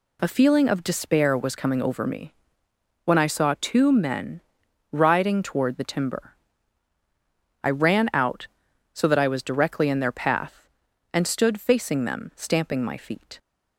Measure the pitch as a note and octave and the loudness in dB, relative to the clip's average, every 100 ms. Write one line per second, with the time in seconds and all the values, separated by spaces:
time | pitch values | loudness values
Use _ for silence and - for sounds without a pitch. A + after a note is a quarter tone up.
0 | _ _ F3 - C#4 D4 C#4 F#3+ F3 E3+ | _ _ -4 2 4 4 2 0 -4 -6
1 | - D#3 C#3+ C3+ C3 - C#3 C3 B2 B2 | 0 2 2 2 -2 -4 -2 -2 -2 -4
2 | B2 - - _ _ _ _ _ _ _ | -6 -6 -14 _ _ _ _ _ _ _
3 | - E3+ D3+ - D3 C#3+ - A#3+ C#4 C4 | 2 2 2 0 0 0 0 2 4 4
4 | D3 A#2+ - E3+ _ _ _ _ _ D3 | 2 -4 -8 -14 _ _ _ _ _ 2
5 | D#3 F3 G3 G3+ F#3+ C#3+ B2+ B2+ C3+ - | 4 4 2 -2 -2 -2 -2 -4 -8 -4
6 | C3+ - - _ _ _ _ _ _ _ | -4 -6 -12 _ _ _ _ _ _ _
7 | _ _ _ _ _ _ C#3 C3+ D#3+ G#3 | _ _ _ _ _ _ -4 2 2 2
8 | A3+ C#3+ B2+ - - _ _ _ _ - | 2 0 -2 -4 -16 _ _ _ _ -2
9 | D#3 C#3+ C#3 C3 - C3+ D#3+ - D3 C#3 | 2 4 2 -2 -4 0 -2 0 0 0
10 | B2+ - C#3+ A#2+ - _ _ _ _ _ | -2 -2 -2 -2 -4 _ _ _ _ _
11 | _ E3+ F3 - A3+ G#3+ - B3 - C#3+ | _ -4 -2 0 0 0 0 0 0 -4
12 | A#2 B1+ - - - E3 D#3+ C3+ A2+ C#2+ | -2 -6 -12 -16 -2 -2 0 -4 -4 -8
13 | - - _ - _ _ _ | -10 -14 _ -20 _ _ _